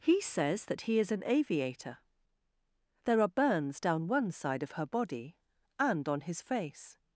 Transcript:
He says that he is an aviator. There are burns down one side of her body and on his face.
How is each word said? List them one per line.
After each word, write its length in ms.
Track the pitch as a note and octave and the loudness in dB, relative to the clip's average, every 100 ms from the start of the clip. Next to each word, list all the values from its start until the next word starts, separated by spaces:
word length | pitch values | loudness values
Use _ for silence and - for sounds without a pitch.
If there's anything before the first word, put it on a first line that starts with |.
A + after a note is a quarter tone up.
He 180 | - F#4+ | 4 2
says 460 | - - C#3+ G3 | 2 -2 0 -2
that 160 | - - | 0 0
he 160 | - A3 | 4 2
is 140 | G#3 | 2
an 120 | G#3+ | 0
aviator. 720 | - C4+ C#4+ D#3+ C3 B2 B2+ A#2+ _ _ _ _ _ _ _ _ _ _ | 2 2 4 0 0 -6 -12 -14 _ _ _ _ _ _ _ _ _ _
There 180 | - A3+ | 0 2
are 60 | G3+ | 2
burns 520 | - C#4 F3 C#3 C#3+ | 2 2 2 -2 -2
down 280 | F#3 D#3+ E3 | -2 0 0
one 240 | C4+ G#3+ | 0 -2
side 320 | - D3 C3 | -4 -4 -4
of 80 | C#3 | -4
her 140 | - D3+ | -6 -4
body 500 | A#3 A3+ B2 C3 _ _ _ _ - | -4 -4 -6 -10 _ _ _ _ -2
and 320 | C#4 E3+ C#3+ | 0 0 -2
on 120 | D3 | -4
his 200 | - E3+ | -4 -10
face. 560 | - B3 D3+ - - - _ | -6 -6 -6 -10 -20 -20 _